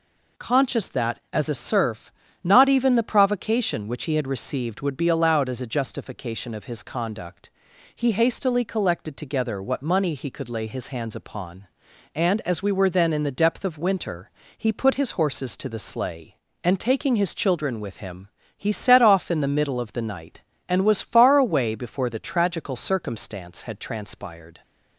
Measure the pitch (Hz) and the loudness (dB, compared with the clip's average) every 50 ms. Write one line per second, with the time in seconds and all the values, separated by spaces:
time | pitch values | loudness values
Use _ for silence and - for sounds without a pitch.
0 | _ _ _ _ _ _ _ _ - - 240 262 269 - - 233 - - - 131 | _ _ _ _ _ _ _ _ -4 2 4 4 4 4 0 -2 -4 -2 -2 0
1 | 117 117 123 - _ _ - 151 143 - 143 - - - 220 202 156 123 107 - | 0 0 -2 -6 _ _ -2 -2 0 0 -4 -4 -4 0 2 2 2 2 -2 -6
2 | - - _ _ _ _ _ _ - 170 196 233 269 269 269 262 233 262 247 233 | -14 -20 _ _ _ _ _ _ 2 6 6 8 8 6 4 4 4 4 2 2
3 | 226 - - 208 196 185 208 190 - - 220 247 220 - - 117 104 107 120 - | 0 2 4 4 4 4 2 -4 -2 -2 0 0 0 -2 -4 -4 -4 -4 -6 -4
4 | - - 151 151 143 135 135 - - - - 135 123 117 107 - 143 139 135 135 | -2 -2 0 0 0 -2 -4 -6 -4 -6 -4 -4 -4 -4 -6 -2 -4 -4 -2 0
5 | 170 170 165 165 165 165 160 151 135 127 127 110 127 113 - 147 135 - - 147 | 0 2 2 2 2 4 4 2 2 0 -2 -4 -6 -2 -2 -2 -2 -2 -6 -8
6 | 120 - 123 - - 120 113 - - 123 113 107 - - 120 - - - - 131 | -8 -8 -12 -6 -6 -6 -6 -4 -6 -6 -8 -8 -6 -8 -10 -10 -10 -8 -6 -4
7 | 117 113 107 101 87 87 - _ - - _ _ _ _ - - - - _ - | -4 -4 -6 -8 -10 -12 -12 _ -20 -20 _ _ _ _ -20 -20 -20 -20 _ 0
8 | 233 240 196 190 233 254 - - - 262 247 247 240 - - 220 202 185 175 - | 0 0 2 4 2 2 2 0 -2 0 2 2 -2 0 -2 0 2 2 0 0
9 | _ 156 147 - 147 131 - 131 123 120 107 95 98 110 127 - 135 156 180 190 | _ -10 -8 -8 -8 -4 -2 -2 -2 -2 -4 -6 -2 -4 -4 -4 0 0 0 2
10 | 202 175 151 131 - 135 - - 135 117 120 113 110 110 120 131 - - 135 123 | 0 0 -4 -4 -6 -8 -6 -6 -8 -4 -4 -4 -4 -4 -6 -8 -8 -6 -6 -4
11 | 117 113 104 113 _ - - 107 92 85 87 95 101 _ _ _ _ _ - - | -4 -4 -6 -8 _ -8 -8 -8 -8 -8 -10 -16 -18 _ _ _ _ _ -20 -20
12 | - _ _ 147 170 175 202 208 - - 180 - - 208 196 185 196 190 165 185 | -20 _ _ -2 0 0 0 0 0 -2 -2 0 0 -2 2 2 2 2 4 2
13 | 170 165 156 151 151 143 131 - 160 165 - - - 185 156 156 160 185 196 185 | 2 2 2 0 0 -2 2 2 2 2 2 0 -6 -6 -4 -2 -2 0 0 0
14 | - 113 87 87 113 _ _ _ - - - _ - 220 208 - - 269 - - | -4 -6 -8 -8 -12 _ _ _ -20 -20 -18 _ -2 -2 0 4 2 2 2 2
15 | 277 - - - 160 147 - - 139 120 - - - 123 113 107 - - - 120 | -2 -2 0 0 0 0 0 -4 -6 -6 -6 -6 -6 -6 -6 -6 -8 -8 -4 -4
16 | 104 92 82 82 82 - _ _ _ _ _ _ - 170 196 185 - 226 269 269 | -4 -2 -4 -8 -14 -18 _ _ _ _ _ _ 0 0 0 0 2 0 0 2
17 | - 277 247 208 202 - - - - 202 175 156 156 135 120 107 104 98 - - | 2 0 2 2 2 0 -2 -2 0 0 2 2 0 -4 -2 -4 -6 -8 -8 -8
18 | 107 92 87 92 98 - _ _ _ _ _ _ - 202 208 - - - 247 254 | -10 -8 -8 -10 -14 -18 _ _ _ _ _ _ -2 -2 -2 0 6 6 6 8
19 | 247 214 196 180 - - 175 156 143 139 143 147 151 147 131 123 120 110 - 123 | 8 6 6 6 4 0 0 0 2 2 2 0 0 0 -2 -4 -4 -4 -4 -4
20 | 113 110 101 87 82 82 _ - _ _ _ _ _ - 180 185 190 208 214 - | -4 -4 -4 -8 -10 -14 _ -20 _ _ _ _ _ -2 0 2 4 2 2 2
21 | - _ - 233 240 262 285 285 269 208 165 139 123 113 110 113 123 113 - - | -2 _ 4 6 6 8 6 4 4 4 2 0 2 0 -2 -4 -6 -8 -2 -2
22 | 127 120 110 104 - - - 180 170 180 - 165 - - 131 - - - 190 185 | -2 -2 -2 -6 -8 -4 0 0 0 0 0 -6 -6 -6 -8 -6 -2 -2 -2 -2
23 | - - 117 - - - - 98 87 87 - - - - 107 - - - 120 110 | -2 -4 -6 -6 -8 -10 -10 -10 -10 -12 -14 -12 -10 -10 -8 -8 -8 -8 -6 -6
24 | 101 - - _ 104 87 82 82 80 85 85 - _ _ _ _ _ _ _ | -6 -10 -12 _ -10 -10 -10 -12 -16 -18 -20 -20 _ _ _ _ _ _ _